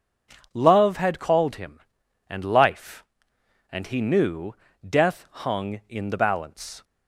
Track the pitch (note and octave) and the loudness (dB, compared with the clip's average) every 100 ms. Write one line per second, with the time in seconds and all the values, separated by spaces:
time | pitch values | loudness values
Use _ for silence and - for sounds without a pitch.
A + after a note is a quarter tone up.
0 | _ _ _ - _ A#2 C#3+ G3 G#3 F3 | _ _ _ -20 _ 2 6 6 4 0
1 | F#3 F3 - E3 D#3 A2+ F#2 - _ _ | -4 -4 0 2 2 -6 -14 -16 _ _
2 | _ _ _ F#2+ F#2+ A#2 C3 E2 - - | _ _ _ -8 2 4 4 0 -20 -20
3 | _ _ _ _ _ _ _ F#2+ F#2+ B2+ | _ _ _ _ _ _ _ -12 -6 -4
4 | A2 F#3+ A#2+ E2 F2+ - _ _ F#2+ C#3+ | 0 0 0 -4 -12 -14 _ _ -2 2
5 | E3+ - _ - C3+ G2+ G2 G#2 _ A2+ | 2 -2 _ -10 -4 -4 -4 -8 _ -8
6 | G2+ G2+ A2 F#2 D#2 - - - _ _ | -6 0 0 0 -8 -16 -18 -18 _ _